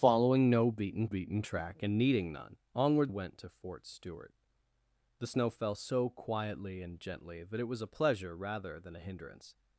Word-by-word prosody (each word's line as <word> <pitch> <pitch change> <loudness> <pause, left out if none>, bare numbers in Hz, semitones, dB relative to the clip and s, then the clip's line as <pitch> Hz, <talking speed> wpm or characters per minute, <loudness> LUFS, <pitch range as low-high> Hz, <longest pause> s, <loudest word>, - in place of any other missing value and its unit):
Following 125 +1 +7
no 120 0 +6
beaten 105 0 -2
beaten 100 -1 -3
track 90 -3 -6
and 105 +1 +1
needing 120 -8 +4
none, 75 -3 -13 0.2
onward 145 +3 +4
went 100 - -7
to - - -13
Fort - - -14
Stewart. - - -13 0.8
The 120 - -6
snow 120 -1 +1
fell 110 -2 -3
so 125 +4 -1
quietly 105 -5 -5
and 85 -2 -12
gently 85 +1 -10
that 105 +6 -8
it 120 0 -3
was 125 -3 -4
a 110 - -6
pleasure 95 - 0
rather 100 -2 -7
than 85 -1 -15
a - - -15
hindrance. 90 -1 -14
105 Hz, 180 wpm, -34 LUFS, 95-120 Hz, 0.8 s, Following